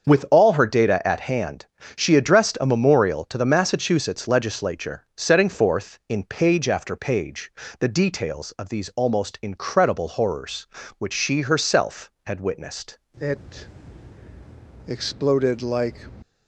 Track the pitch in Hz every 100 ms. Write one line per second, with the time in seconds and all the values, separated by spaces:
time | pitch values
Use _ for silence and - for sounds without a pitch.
0 | - 143 - 156 220 151 113 120 110 92
1 | 95 85 - 127 82 69 - _ - -
2 | - 151 123 202 214 - 135 117 131 143
3 | 98 76 - 120 123 156 185 190 - 165
4 | - 90 - 123 110 - 98 82 - 71
5 | _ - - 170 196 - 101 87 - -
6 | _ 110 - - 165 175 127 92 - 90
7 | - 113 73 - - - - - 123 113
8 | 190 - 85 73 - - 98 110 92 -
9 | 123 107 101 - 104 92 - - 165 92
10 | 82 - 107 73 64 - - - - _
11 | 104 - - 143 131 156 - 156 57 -
12 | - _ - 98 95 - - - - -
13 | _ - 143 143 - - - - - -
14 | - - - - - - - - - 123
15 | - - 143 139 131 117 120 120 120 117
16 | - - - _